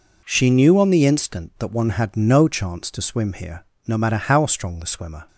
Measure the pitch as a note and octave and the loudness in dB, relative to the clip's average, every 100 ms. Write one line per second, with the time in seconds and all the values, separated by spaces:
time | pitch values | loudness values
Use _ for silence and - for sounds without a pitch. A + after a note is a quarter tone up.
0 | _ _ - - B2+ B2+ C#3+ F#3+ G3 F3+ | _ _ -6 0 2 6 6 6 4 4
1 | C#3 D3+ - F2+ E2 _ G2+ A2+ A2+ G#2+ | 4 2 -2 -10 -12 _ -6 -2 -2 -2
2 | A2 A2 G#2+ C3+ D#3+ - F#2 F3 - - | -4 0 4 4 4 0 -6 -8 -10 -10
3 | - B2 G#2 F2+ E2+ E2 _ _ - A2+ | -6 -4 -4 -6 -12 -14 _ _ -6 -2
4 | A2+ A2 - D3 D3+ - F#2+ E2+ E2+ - | 0 -2 2 2 2 -4 -6 -10 -10 -10
5 | E2+ D2+ - | -12 -14 -16